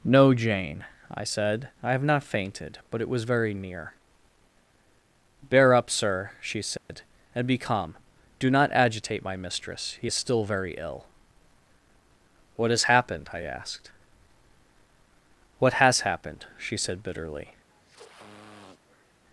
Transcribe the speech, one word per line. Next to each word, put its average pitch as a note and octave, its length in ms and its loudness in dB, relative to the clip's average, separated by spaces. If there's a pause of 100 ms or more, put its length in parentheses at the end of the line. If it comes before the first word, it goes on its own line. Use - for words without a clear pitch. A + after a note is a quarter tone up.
"No, C3+ 300 8
Jane," G2+ 520 -2 (280)
I G#2 100 -8
said, G#2+ 460 -2 (140)
"I A#2+ 80 -2
have C3 120 0
not D3 200 2
fainted, F#2+ 560 -6 (100)
but A2+ 120 -6
it - 80 -4
was B2 140 -2
very A2+ 300 0
near."" F#2 400 -10 (1600)
Bear C3 240 8
up, A#2+ 160 4
Sir," G2 420 -2 (100)
she - 200 -8
said, - 400 -12 (340)
and B2 120 -2
be B2+ 100 2
calm. G2 380 -4 (440)
Do C3 100 2
not C#3 220 4
agitate A2+ 520 0
my F#2+ 120 -6
mistress; - 680 -10
he A#2 60 -6
is A#2 100 -4
still A2+ 300 0
very F#2+ 340 -4
ill." C#2+ 280 -10 (1500)
"What A#2 160 0
has A#2 140 2
happened?" A2 500 2
I E2+ 80 -10
asked. - 520 -12 (1700)
"What C3 160 4
has C3 260 6
happened! E2 440 -6 (140)
she - 180 -8
said F#2+ 260 -6
bitterly. D#2+ 520 -10 (1800)